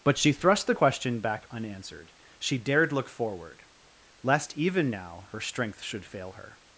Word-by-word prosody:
But 145 -1 +4
she 150 - +6
thrust 190 +8 +4
the 245 - +4
question 130 - +2
back 110 -1 -3
unanswered; 105 -5 -11 0.3
she 140 - 0
dared 145 +6 +3
look 135 -3 -2
forward, 95 -8 -7 0.6
lest 145 +5 +2
even 170 -1 +1
now 95 -3 -9
her 110 - -9
strength 110 -1 -4
should - - -7
fail 95 0 -12
her. - - -18
125 Hz, 170 wpm, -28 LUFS, 105-150 Hz, 0.6 s, she